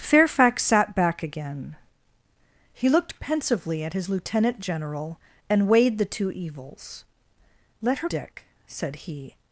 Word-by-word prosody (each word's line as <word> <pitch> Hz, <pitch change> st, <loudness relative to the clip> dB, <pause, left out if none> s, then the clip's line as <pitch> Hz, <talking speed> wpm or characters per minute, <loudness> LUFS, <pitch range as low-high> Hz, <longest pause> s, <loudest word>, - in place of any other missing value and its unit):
Fairfax 290 Hz, -6 st, +6 dB
sat 210 Hz, -2 st, +3 dB
back 170 Hz, -3 st, +1 dB
again. 150 Hz, -1 st, -9 dB, 1.0 s
He 260 Hz, -, +1 dB
looked 335 Hz, +5 st, +1 dB
pensively 225 Hz, -, -2 dB
at 160 Hz, +1 st, -6 dB
his 190 Hz, -1 st, -4 dB
lieutenant 220 Hz, +5 st, 0 dB
general 160 Hz, -3 st, -6 dB, 0.3 s
and 205 Hz, -1 st, +3 dB
weighed 230 Hz, 0 st, +5 dB
the 210 Hz, -, +2 dB
two 195 Hz, 0 st, -4 dB
evils. 150 Hz, -7 st, -12 dB, 0.8 s
"Let 255 Hz, +3 st, 0 dB
her 340 Hz, -, -3 dB
Dick," -, -, -7 dB, 0.2 s
said 150 Hz, -4 st, -7 dB
he. 145 Hz, -4 st, -12 dB
195 Hz, 130 wpm, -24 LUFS, 160-240 Hz, 1.0 s, Fairfax